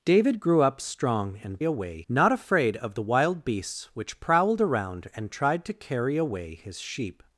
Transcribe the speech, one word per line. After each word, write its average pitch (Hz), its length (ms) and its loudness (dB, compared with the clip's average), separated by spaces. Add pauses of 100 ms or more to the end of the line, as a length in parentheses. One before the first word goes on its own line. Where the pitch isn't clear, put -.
David 220 360 4
grew 170 220 4
up 135 200 2
strong 104 600 -2
and 98 200 -8
away, 95 460 -4
not 160 240 4
afraid 139 460 2
of 107 160 -8
the 113 80 -4
wild 143 420 2
beasts - 500 -4
which - 240 -10
prowled 196 420 2
around 98 540 0
and 107 160 -8
tried 151 360 0
to 208 60 -8
carry 135 440 -2
away 92 380 -2
his 90 260 -14
sheep. - 420 -8 (160)